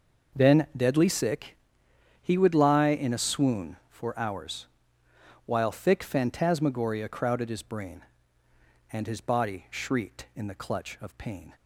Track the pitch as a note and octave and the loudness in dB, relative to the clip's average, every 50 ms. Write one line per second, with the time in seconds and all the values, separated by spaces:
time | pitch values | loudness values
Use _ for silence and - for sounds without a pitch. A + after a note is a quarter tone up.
0 | _ _ _ _ _ _ _ - C3 C3+ C#3+ D#3 D3+ - - B2+ B2 B2+ C3+ D#3 | _ _ _ _ _ _ _ 6 8 8 8 8 4 2 -4 0 0 2 4 4
1 | E3+ G3 - - C3 A2 C3 - - - _ _ _ _ _ _ _ _ _ _ | 2 2 2 -2 -2 -4 -4 -6 -10 -20 _ _ _ _ _ _ _ _ _ _
2 | _ _ _ _ _ - F3+ F#3 F#3+ F3+ E3 D3+ C#3+ C#3+ C#3+ D3 D3 D3 D3 D3 | _ _ _ _ _ 0 2 4 4 6 6 6 6 6 6 4 4 2 2 0
3 | D3 A#2+ A#2+ A2+ - - - - C#3+ C3 A#2 G2+ F2 D2+ - - _ _ _ - | -2 -2 -2 -2 -4 -4 0 0 0 0 0 -2 -6 -10 -14 -18 _ _ _ -10
4 | - A2+ - A2+ A#2 A2 G2+ F2+ D#2 D#2 - - - _ _ _ _ _ _ _ | -8 -8 -6 -6 -6 -6 -6 -8 -12 -12 -14 -14 -16 _ _ _ _ _ _ _
5 | _ _ _ _ - - - _ _ - A#2+ A#2 A2+ G#2+ - - - F3+ G3 - | _ _ _ _ -20 -20 -20 _ _ -2 0 0 0 -2 -4 -2 2 2 2 2
6 | - - - C#3 B2 A#2+ - - E3+ E3+ F3 D3 D#3 D3 B2+ B2 A#2 A2+ A2 G#2+ | 0 -4 -2 -2 -2 -2 -2 0 0 0 2 2 0 0 0 0 -4 -2 -2 -4
7 | G#2+ G#2 - - C3 A#2+ B2 B2 A#2+ A2+ A2+ G2+ - _ A2+ G#2+ G2 F2 E2+ E2 | -8 -10 -6 -4 -2 -2 -2 -2 -4 -6 -6 -10 -8 _ -10 -10 -10 -12 -16 -18
8 | - _ _ _ _ _ _ _ _ _ _ _ _ _ _ _ _ _ - A2 | -20 _ _ _ _ _ _ _ _ _ _ _ _ _ _ _ _ _ -8 -8
9 | A2 A2+ A2+ G2 _ - A#2+ A#2+ A#2 G#2 G2 F2+ - _ - - - - C3+ B2 | -6 -6 -8 -8 _ -2 0 0 0 -2 -6 -12 -16 _ -12 -12 -4 -2 -2 -2
10 | G2+ - _ - - _ _ - G#2+ G2+ F#2+ - - - G#2+ F#2 - - - - | -2 -4 _ -20 -20 _ _ -10 -8 -8 -8 -12 -6 -6 -6 -6 -6 -10 -16 -14
11 | - G2 _ - - B2 G#2 F2 - C#2+ - _ _ | -16 -16 _ -12 -12 -10 -10 -10 -14 -20 -20 _ _